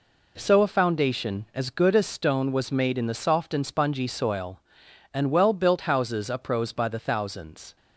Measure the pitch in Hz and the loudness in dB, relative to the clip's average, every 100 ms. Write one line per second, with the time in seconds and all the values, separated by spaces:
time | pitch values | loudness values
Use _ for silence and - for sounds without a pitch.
0 | _ _ _ - - 202 208 - 180 160 | _ _ _ -10 4 4 6 2 2 2
1 | 139 123 113 98 107 - 127 - 185 208 | 0 0 -4 -6 -6 -8 -6 2 4 4
2 | 196 - 160 135 135 131 127 135 131 127 | 0 -2 0 0 0 -2 -2 0 0 0
3 | 117 113 - 160 - 143 139 - 147 131 | -2 -2 0 0 0 -4 -2 -2 -2 0
4 | 127 - 117 101 92 95 _ _ - - | -4 -2 -2 -2 -6 -12 _ _ -20 -20
5 | _ 135 143 156 208 190 180 180 - 135 | _ -2 0 4 2 4 2 2 0 0
6 | 120 110 104 127 - 120 117 - 113 113 | 0 -4 -4 -6 -2 -2 -2 -2 -4 -4
7 | - 113 104 95 80 - - _ _ | -4 -2 -4 -8 -14 -16 -20 _ _